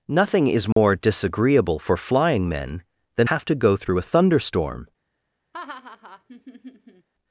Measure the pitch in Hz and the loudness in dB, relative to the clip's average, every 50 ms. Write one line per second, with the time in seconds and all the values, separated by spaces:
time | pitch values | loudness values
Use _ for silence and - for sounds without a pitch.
0 | _ - 139 165 202 208 - 196 147 131 - 117 98 107 107 113 107 101 98 - | _ -2 0 0 2 2 2 2 2 2 2 0 0 2 2 4 4 4 2 2
1 | - 110 101 - - 92 82 104 110 131 143 131 101 87 80 76 - - 92 87 | 0 0 0 0 -2 -4 -2 0 0 4 4 2 2 0 -4 -4 -2 -2 -2 -2
2 | - - 123 131 156 170 147 101 90 87 80 71 67 64 78 87 - _ _ _ | -2 -2 0 0 2 2 0 0 -2 -2 -4 -6 -8 -10 -10 -12 -14 _ _ _
3 | _ _ _ - 120 120 160 143 - - 160 131 113 107 98 95 - - 92 90 | _ _ _ -2 0 0 0 -4 -2 -4 -2 0 2 2 2 0 -2 -2 -2 -2
4 | 87 - - 170 185 190 170 135 - - - 87 78 69 60 62 - _ _ _ | -2 0 2 2 4 4 2 2 0 -2 -2 -4 -4 -4 -8 -12 -16 _ _ _
5 | _ _ _ _ _ _ _ _ _ _ _ 339 339 269 277 254 247 226 220 220 | _ _ _ _ _ _ _ _ _ _ _ -16 -16 -16 -18 -18 _ -20 -20 _
6 | 220 190 185 202 _ _ 247 240 _ 262 226 247 _ 254 226 208 _ 226 185 180 | -20 -20 -20 -20 _ _ -20 -20 _ -20 -20 -20 _ -20 -20 _ _ -20 _ _
7 | _ _ _ _ _ _ | _ _ _ _ _ _